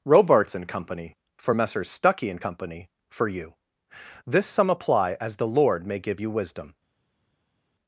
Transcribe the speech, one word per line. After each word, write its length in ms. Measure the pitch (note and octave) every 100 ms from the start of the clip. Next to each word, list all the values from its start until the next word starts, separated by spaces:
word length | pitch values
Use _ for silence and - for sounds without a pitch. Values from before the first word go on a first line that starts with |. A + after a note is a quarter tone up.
Robarts 520 | C3+ D#3+ F3 B2 G2+
and 120 | F#2+ F2+
Company, 480 | G2+ F2 F2+ E2 _ _ _
for 160 | -
Messrs 380 | A#2 A2 A2 F2+
Stuckey 400 | - F3+ F#3+ G#2+
and 100 | F2
Company, 500 | G2+ F2+ F#2 E2 - _ _
for 180 | - A2
you. 280 | F#2 E2 _ _ _ _ - - - -
This 180 | D#3
sum 240 | G#3 - F#3+
apply 480 | F3 - A#2 F#2 F#2+
as 180 | A2+ G#2
the 100 | A2+
Lord 400 | B2 C3+ F2 F#2+
may 100 | G2+
give 240 | G#2+ F#2
you 100 | G#2+
wisdom. 460 | G#2+ F#2+ - D2+ _ _ _ _ _ _ _ _ _ _ _